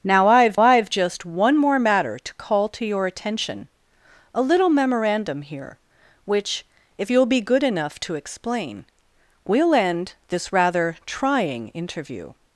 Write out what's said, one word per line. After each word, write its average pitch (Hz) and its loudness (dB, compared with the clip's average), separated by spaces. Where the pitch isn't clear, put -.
"Now 190 4
I've 233 6
I've 233 4
just 180 -2
one 190 2
more 285 2
matter 190 0
to - -14
call 208 0
to - -8
your 196 -4
attention, 185 -8
a - -2
little 349 2
memorandum 220 0
here, 139 -14
which, 202 -4
if 196 -6
you'll 254 4
be 240 2
good 254 2
enough 170 -4
to 170 -8
explain, 147 -8
we'll 311 2
end 180 0
this 175 -6
rather 175 0
trying 170 -4
interview." 139 -12